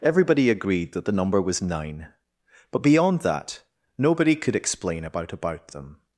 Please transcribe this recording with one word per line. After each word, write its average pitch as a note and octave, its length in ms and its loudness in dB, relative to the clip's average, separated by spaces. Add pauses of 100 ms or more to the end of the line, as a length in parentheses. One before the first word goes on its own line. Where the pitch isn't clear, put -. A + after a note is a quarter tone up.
Everybody D#3+ 460 4
agreed F#2+ 440 0
that F2 120 -4
the G#2 60 0
number G2 280 2
was F2+ 220 -2
nine. D#2 460 -6 (640)
But - 100 -2
beyond D#3+ 400 4
that, - 400 -4 (380)
nobody D#3 360 2
could C3 200 -4
explain E2 500 -4
about E2 300 -8
about E2 360 -8
them. C#2+ 300 -18 (200)